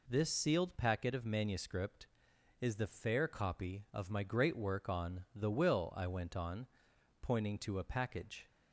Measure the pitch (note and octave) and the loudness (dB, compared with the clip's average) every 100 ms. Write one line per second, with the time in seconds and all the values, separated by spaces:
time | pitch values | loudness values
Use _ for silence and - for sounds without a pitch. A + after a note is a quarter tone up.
0 | - B2 D#3+ - D3+ D#3+ F3+ - B2 G#2+ | 2 2 2 2 4 4 2 2 2 4
1 | B2+ B2+ A2+ G#2+ G#2+ F#2+ - F#2 F2+ - | 0 -2 0 0 2 -2 -2 -2 -2 -6
2 | - _ _ _ _ _ B2 G#2+ G#2+ - | -20 _ _ _ _ _ -2 0 -2 -2
3 | A#2 A#2+ D#3 - G2 E2 F2+ G2 G2+ G#2+ | 0 2 0 0 -2 -2 -4 -6 -6 -6
4 | F#2 G#2 G2 A2+ C3 - G2+ F#2+ - F2+ | -2 -2 0 2 2 2 -2 -2 0 -2
5 | E2+ F2+ F#2 G#2 G#2+ G#2+ F3 A2+ E2 - | -2 -6 -10 -2 0 4 4 4 0 -2
6 | F2+ F#2 F2 F#2+ E2+ F#2 B2+ _ _ _ | -2 -2 -4 -4 -4 -6 -10 _ _ _
7 | _ _ - A#2 G#2 G#2 - F#2+ - B2+ | _ _ 0 2 2 -2 -2 -4 -2 -4
8 | B2+ F2 - - - _ _ | -2 -4 -8 -14 -16 _ _